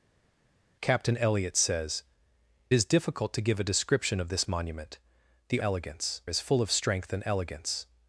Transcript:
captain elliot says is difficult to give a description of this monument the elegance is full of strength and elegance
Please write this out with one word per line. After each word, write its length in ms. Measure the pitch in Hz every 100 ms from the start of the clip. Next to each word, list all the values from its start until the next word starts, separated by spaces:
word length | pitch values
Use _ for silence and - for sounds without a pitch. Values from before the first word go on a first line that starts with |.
| _ _ _ _ _ _ _ _
captain 360 | - 123 - 120
elliot 400 | 113 107 90 -
says 480 | - 85 80 - _ _ _ _ _ _ _
is 100 | 127
difficult 480 | - 165 - - 107
to 100 | -
give 180 | 110 104
a 100 | 98
description 500 | 95 - 135 - 98
of 80 | 87
this 180 | 90 -
monument 540 | 87 82 78 78 - _ _ _ _ _
the 120 | 123
elegance 580 | 107 95 82 76 - - -
is 140 | 87
full 220 | - 135
of 80 | 107
strength 420 | - - 95 -
and 80 | 95 110
elegance 580 | 98 90 78 - - - _